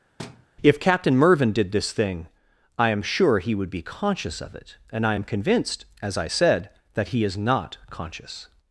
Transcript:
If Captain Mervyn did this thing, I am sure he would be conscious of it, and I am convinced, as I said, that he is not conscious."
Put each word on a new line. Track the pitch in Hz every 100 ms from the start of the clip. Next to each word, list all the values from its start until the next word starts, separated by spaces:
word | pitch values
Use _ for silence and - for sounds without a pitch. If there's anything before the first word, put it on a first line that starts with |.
| _ _ - - _ -
If | 147 143
Captain | 190 180 160 131
Mervyn | 160 170 117
did | 104 92
this | 104 -
thing, | - 101 87 80 _ _ _ _ -
I | 117
am | 104
sure | 101 - 180 104
he | 98 104
would | 92
be | 90
conscious | - - 202 196 82 -
of | 67
it, | - - - -
and | 113 113
I |
am | 104
convinced, | 98 104 120 226 - - - _
as | 104 98
I | 82
said, | - 170 101 - _ _
that | - 104
he | 123
is | 104 95
not | 107 131 78 - -
conscious." | - 80 - - - - _ _